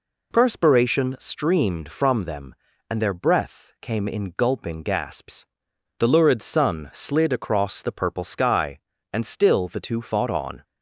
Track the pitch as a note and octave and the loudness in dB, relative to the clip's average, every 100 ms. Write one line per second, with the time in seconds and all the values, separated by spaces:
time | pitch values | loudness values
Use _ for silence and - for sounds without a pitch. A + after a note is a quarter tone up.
0 | _ _ _ A3+ B3 - D#3+ B2+ B2 - | _ _ _ 2 2 4 4 6 4 0
1 | B2+ C3 - - D3+ F#3 G#2+ E2+ D2+ - | -2 -4 -6 -2 0 2 2 -2 -8 -2
2 | C3+ A#2+ E2 D2 C2+ - _ _ _ A2+ | 0 0 -2 -8 -12 -20 _ _ _ -4
3 | G#2 F2+ D#3+ E3+ F2 - - _ - A2 | -4 -2 0 0 -2 -14 -20 _ -6 -4
4 | G2+ G#2+ G2 - A#2+ C3+ - D#2+ D#2+ F#2 | -2 -4 -6 -2 -2 0 -6 -6 -4 -4
5 | C#2+ - - - - _ _ _ _ _ | -4 -10 -8 -10 -10 _ _ _ _ _
6 | A#2 D#3 D#3 A#2+ - D#3+ B2+ E2 C#2+ - | 2 6 4 4 0 2 2 0 -8 -6
7 | - D3 D#3+ C3 - G#2+ G2+ - B2 - | -2 0 0 -2 0 0 0 -2 -6 -2
8 | F2+ F#2 F2 - B2+ G2+ D2+ C#2 _ _ | -4 -2 -4 -2 0 0 -2 -8 _ _
9 | _ A2 A2+ - G3 A#2 F2+ G#2 - A#2 | _ -4 -4 2 4 4 0 -6 -4 -6
10 | - G#2+ A#2+ E2+ C#2 C#2 _ _ | -2 -2 0 -2 -4 -12 _ _